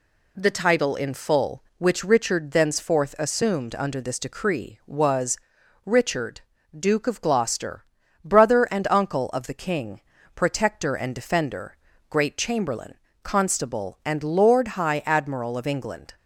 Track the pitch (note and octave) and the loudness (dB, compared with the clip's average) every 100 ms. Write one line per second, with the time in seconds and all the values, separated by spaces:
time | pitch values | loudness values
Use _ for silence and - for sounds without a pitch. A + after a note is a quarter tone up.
0 | _ _ _ - G3 - F3 E3+ C#3+ - | _ _ _ -2 -2 2 2 2 2 0
1 | C#3 B2+ - D3+ F#2+ - _ _ F3+ F3 | -4 -6 0 2 2 -6 _ _ 0 0
2 | F3+ A3+ - F3+ D3 E3 D3+ D3 - D#3+ | 2 2 4 -2 0 2 2 0 0 0
3 | C#3+ - D3 - A3+ E3+ A#2 - C#3 C3+ | 0 -4 -6 -2 0 -2 -4 -6 -6 -4
4 | B2 A#2+ - - G#3+ D3+ F2+ - _ C#3+ | -6 -8 -10 -4 -4 -4 -6 -18 _ 0
5 | D3+ C3 B2+ - _ _ _ _ - B3 | 2 2 -2 -6 _ _ _ _ 2 2
6 | A#3+ - A2+ - _ _ _ D#3 F#3 G#3+ | 2 -6 -8 -12 _ _ _ -4 0 0
7 | B3 G#3 E3 C3 A2+ - A2 D#2+ _ _ | 0 -2 2 2 2 -4 -6 -10 _ _
8 | _ _ D#3 G3+ A3 A#3+ A#3+ G3 F#3+ G3+ | _ _ 4 6 8 6 2 0 2 2
9 | F#3+ C#3+ B2 C3 B2+ - - E3+ A2 G2 | 2 -2 -2 -4 -8 -10 -4 -4 -6 -12
10 | _ _ _ - F3 - G#3+ _ D#3 C3 | _ _ _ -2 -2 0 -2 _ -4 -4
11 | B2+ A#2+ - E3+ D3 F#2+ G#2 _ _ _ | -6 -8 -2 -2 -2 -6 -12 _ _ _
12 | _ D3+ D3 - - A#3 E3 A2 - - | _ -2 0 -2 -4 -2 -2 -6 -10 -20
13 | _ _ - G3+ F#3+ - B2+ A#2 F#2+ - | _ _ -2 0 0 -2 -4 -6 -8 -8
14 | D3+ D3+ D3+ F3 G#3+ B3 A#3 G3 D#3+ D3+ | -4 -4 -2 4 6 4 0 -2 -2 -2
15 | D3 D#3 C#3+ C3+ A#2+ B2 C#3+ C#3 A#2+ D#2+ | 2 0 0 -6 -4 -4 -4 -4 -6 -12
16 | - - | -16 -20